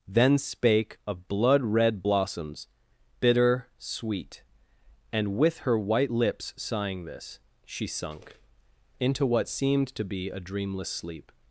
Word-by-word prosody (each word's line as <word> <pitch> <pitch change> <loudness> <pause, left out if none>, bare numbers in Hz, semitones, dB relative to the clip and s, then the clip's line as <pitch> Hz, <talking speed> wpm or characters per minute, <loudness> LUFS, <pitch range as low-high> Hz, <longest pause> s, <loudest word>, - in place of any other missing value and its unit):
Then 125 +8 +6
spake 110 -5 +1
of 90 -3 -7
blood 125 +7 +4
red 115 -2 +2
blossoms, 95 -6 -1 0.5
bitter, 125 0 +4
sweet, 110 -5 -6 0.7
And 105 -2 -1
with 160 +7 +3
her 120 -3 +2
white 110 +6 +1
lips 120 0 -1
sighing 100 -5 -4
this, - - -12 0.3
she - - -6
sunk - - -8 0.6
Into 135 +2 +1
what 120 -2 +1
seemed 140 0 +1
to 110 - -3
be 95 0 -5
a 95 - -8
dreamless 95 +1 -5
sleep. 85 -1 -8
110 Hz, 130 wpm, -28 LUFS, 95-125 Hz, 0.7 s, Then